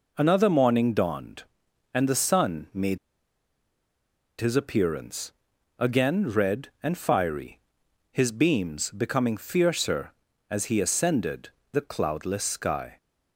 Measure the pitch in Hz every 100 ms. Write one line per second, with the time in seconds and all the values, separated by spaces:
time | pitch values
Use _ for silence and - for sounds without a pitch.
0 | _ - 151 190 214 156 127 117 120 107
1 | 87 71 58 - - _ _ _ _ 127
2 | 135 131 - 190 127 78 76 98 98 95
3 | _ _ _ _ _ _ _ _ _ _
4 | _ _ _ - 117 127 - 117 87 73
5 | 58 - - _ _ _ _ _ 127 131
6 | 131 185 175 104 95 113 - _ 151 175
7 | - 113 87 73 65 - _ _ _ _
8 | _ - 127 110 160 127 85 76 - 101
9 | 120 135 120 110 - 180 175 156 - 78
10 | - _ _ _ _ 104 - 107 90 -
11 | 170 143 82 67 - _ _ 143 - -
12 | 82 78 90 101 - - 90 71 64 -
13 | _ _ _